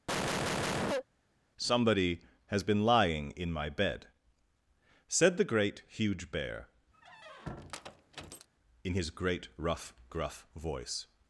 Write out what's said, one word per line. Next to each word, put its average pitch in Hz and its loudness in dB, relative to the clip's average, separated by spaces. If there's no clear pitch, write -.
"SOMEBODY 104 4
HAS 101 0
BEEN 104 2
LYING 87 4
IN 87 -6
MY 76 -4
BED!" 71 -2
said 180 4
the 196 4
Great, 104 0
Huge 101 -2
Bear, 60 -6
in 90 -2
his 87 0
great, 90 -2
rough, 80 -4
gruff - -6
voice. 73 -8